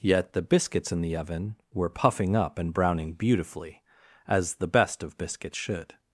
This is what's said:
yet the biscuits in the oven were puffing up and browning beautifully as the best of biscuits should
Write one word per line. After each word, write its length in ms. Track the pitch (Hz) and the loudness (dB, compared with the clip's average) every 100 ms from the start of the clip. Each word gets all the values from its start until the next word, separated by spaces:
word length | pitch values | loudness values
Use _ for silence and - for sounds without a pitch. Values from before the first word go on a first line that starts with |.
yet 300 | 95 92 - | 4 2 2
the 100 | 95 | -6
biscuits 520 | 87 175 - 92 - | 2 2 2 -4 -2
in 80 | 87 | -2
the 160 | 82 82 | -2 -4
oven 380 | 85 82 101 107 _ | -4 -6 -6 -10 _
were 160 | 92 87 | -4 -4
puffing 440 | - 131 - 92 | 2 0 2 0
up 240 | 110 92 - | 2 0 -2
and 140 | 85 | -2
browning 400 | 82 90 82 80 | 2 2 2 -4
beautifully 720 | 82 110 107 82 - 82 - _ _ _ _ - | -4 0 0 0 -10 -12 -16 _ _ _ _ 0
as 280 | 98 87 - | 0 0 -4
the 120 | 87 | 2
best 360 | - - - | 4 4 -2
of 140 | 80 - | -12 -8
biscuits 400 | 82 - 82 - | -10 -8 -10 -8
should 380 | - 85 - - _ | -6 -6 -8 -20 _